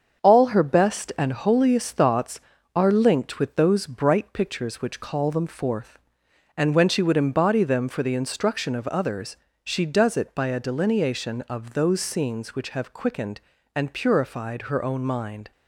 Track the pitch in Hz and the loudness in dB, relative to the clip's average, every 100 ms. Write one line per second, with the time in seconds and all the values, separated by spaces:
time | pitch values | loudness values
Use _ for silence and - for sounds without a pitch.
0 | _ _ 196 233 254 202 147 175 202 - | _ _ 6 8 6 2 4 4 4 0
1 | - - 135 123 196 240 262 240 - - | -8 -2 -2 0 2 4 4 2 -2 2
2 | 139 117 - - _ _ _ 170 190 208 | 2 2 -4 -12 _ _ _ 2 4 6
3 | 233 147 - - 143 - 165 202 190 120 | 4 4 0 -4 -2 2 2 2 -2 0
4 | 143 180 - - 196 - 120 - 123 - | 2 2 -2 -6 -6 -4 -8 -6 -8 -8
5 | - 147 147 156 165 - 135 110 - _ | -8 -2 -2 -2 -4 -4 -4 -4 -8 _
6 | _ _ _ _ _ - 151 156 180 - | _ _ _ _ _ -4 0 4 2 2
7 | 170 156 143 143 180 220 156 127 127 - | 2 2 2 2 2 2 2 0 -2 -4
8 | 127 127 131 - 208 - - 123 117 180 | -2 -2 -4 -2 -4 -2 -6 -6 -4 -4
9 | 180 101 - - _ _ - - 165 170 | -4 -6 -10 -16 _ _ -8 -4 0 2
10 | 226 156 - - 131 127 127 131 202 226 | 2 0 -4 -4 -4 -4 -4 -2 0 0
11 | 143 127 - 117 - 120 117 147 165 185 | 0 -4 -6 -8 -8 -10 -6 -2 0 0
12 | - 185 135 113 113 - - 135 127 - | -2 -4 -4 -4 -8 -10 -8 -8 -8 -6
13 | 247 - 104 104 _ _ _ 147 143 - | -6 -4 -8 -10 _ _ _ -6 -6 -2
14 | 254 190 127 123 113 120 110 139 131 131 | 0 2 0 -8 -8 -10 -6 -4 -4 -4
15 | 131 123 107 104 107 _ | -4 -4 -6 -12 -16 _